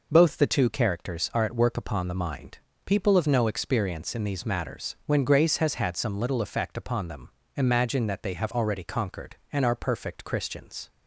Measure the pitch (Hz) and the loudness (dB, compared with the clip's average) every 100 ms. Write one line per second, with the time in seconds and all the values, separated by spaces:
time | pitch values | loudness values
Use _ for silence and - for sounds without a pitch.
0 | _ 151 170 - 143 - 123 - 113 85 | _ 6 6 4 0 4 2 2 0 0
1 | - 87 - 120 107 113 120 - - 101 | -6 -6 -2 0 0 2 0 0 -4 -2
2 | 90 92 85 71 - - _ _ - 196 | -2 -2 -4 -6 -12 -18 _ _ -2 0
3 | 214 190 151 135 113 - - 123 98 80 | 4 2 4 2 2 -2 0 0 0 -2
4 | - 117 104 95 113 95 85 - - - | -6 -4 -2 -2 -2 -2 -4 -8 -12 -10
5 | - 147 131 143 160 - 156 - 101 - | 0 2 4 4 4 2 -2 0 -2 -2
6 | 110 101 123 127 104 113 92 - - 117 | -4 -2 -2 -2 -2 -4 -4 -8 -4 -4
7 | 87 71 62 _ _ - 127 120 123 135 | -4 -10 -14 _ _ 0 2 2 2 0
8 | 110 98 101 82 110 120 107 98 87 123 | 0 -2 -4 -2 -2 0 0 -2 -4 -4
9 | 98 - 67 - _ 143 127 120 - 120 | -4 -6 -14 -16 _ 0 0 0 -2 -2
10 | 110 - - 110 - - 85 - - _ | -4 -10 -6 -4 -4 -10 -12 -16 -16 _